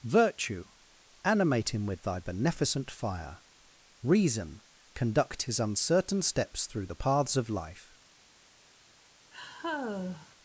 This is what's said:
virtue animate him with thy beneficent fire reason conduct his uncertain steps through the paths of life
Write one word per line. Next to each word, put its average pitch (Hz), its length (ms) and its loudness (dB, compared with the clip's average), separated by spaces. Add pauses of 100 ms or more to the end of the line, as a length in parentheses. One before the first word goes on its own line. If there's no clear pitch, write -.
virtue 120 600 2 (580)
animate 175 520 4
him 104 100 0
with 98 160 -4
thy 92 180 -4
beneficent 131 720 0
fire 87 520 -6 (600)
reason 117 600 2 (320)
conduct - 480 0
his 117 180 0
uncertain 165 640 2
steps - 440 0
through 101 200 -6
the 90 100 -10
paths 139 400 2
of 117 140 0
life 87 440 -8 (2500)